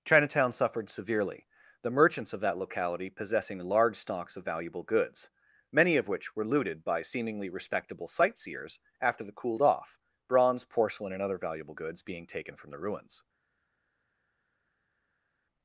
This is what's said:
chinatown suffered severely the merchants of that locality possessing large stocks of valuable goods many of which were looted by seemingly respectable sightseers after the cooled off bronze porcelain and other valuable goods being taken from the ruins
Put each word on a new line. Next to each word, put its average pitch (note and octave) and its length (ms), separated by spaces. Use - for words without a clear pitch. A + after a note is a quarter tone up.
chinatown D3 480
suffered A#2 380
severely G#2 560
the A#2 80
merchants C#3+ 420
of G#2 60
that F#2 180
locality F2+ 520
possessing G2+ 500
large G#2 360
stocks F2+ 400
of F#2 100
valuable E2+ 380
goods - 460
many E3 240
of A2 120
which - 280
were G#2+ 120
looted G2 360
by E2+ 180
seemingly G#2+ 480
respectable F2+ 580
sightseers F2 720
after A#2+ 240
the G2+ 80
cooled A2+ 300
off - 380
bronze B2+ 380
porcelain G#2 480
and F#2+ 80
other G2 160
valuable D#2+ 380
goods D#2+ 280
being E2+ 240
taken D#2 300
from - 160
the C#2+ 80
ruins F2+ 440